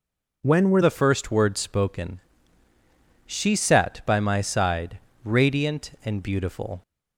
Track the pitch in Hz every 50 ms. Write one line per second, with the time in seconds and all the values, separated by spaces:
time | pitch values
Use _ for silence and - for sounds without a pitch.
0 | _ _ _ _ _ _ _ _ - 131 156 175 196 190 190 190 180 160 - -
1 | 143 135 135 - - - 110 110 107 104 101 - - - - 101 98 92 - -
2 | 85 87 92 90 _ _ _ _ _ _ _ _ _ _ _ _ _ _ _ _
3 | _ _ _ _ _ - - - - 202 214 - - - 160 113 85 - - -
4 | - - 107 104 104 104 101 101 101 - - 110 95 90 87 82 85 87 - -
5 | _ _ _ _ - 104 110 123 135 139 135 143 147 151 151 147 - - - _
6 | - 110 104 101 90 98 98 95 90 90 - - 104 - 92 92 _ _ _ _
7 | _ _ _